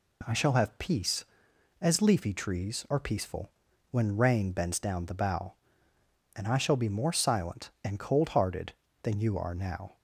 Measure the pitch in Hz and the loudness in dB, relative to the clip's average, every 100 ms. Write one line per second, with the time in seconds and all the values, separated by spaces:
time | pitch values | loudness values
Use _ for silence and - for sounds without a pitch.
0 | _ _ - 117 151 127 104 _ - 139 | _ _ -4 0 4 4 2 _ -2 -2
1 | 92 - - _ _ _ _ _ 165 165 | 0 -4 -8 _ _ _ _ _ 0 4
2 | 214 180 107 95 - 90 98 - - 139 | 4 4 2 -4 -4 -4 -4 -8 -2 -4
3 | - 104 - - - _ _ _ _ 123 | -2 -4 -4 -10 -12 _ _ _ _ 0
4 | 110 101 127 117 95 92 87 85 104 90 | 2 4 4 4 0 -2 -2 -2 -2 -4
5 | 85 92 101 90 - _ _ _ _ _ | -6 -2 0 -2 -6 _ _ _ _ _
6 | _ _ _ - 107 131 - 135 113 101 | _ _ _ -6 0 0 2 2 2 0
7 | 151 - - 110 87 - - _ 104 98 | -2 0 0 0 -2 -8 -16 _ -6 -6
8 | - 139 160 - 95 87 87 - _ _ | 0 2 4 2 2 -2 -8 -14 _ _
9 | 120 104 110 98 85 87 95 82 98 _ | -4 0 0 0 -4 -4 -6 -6 -10 _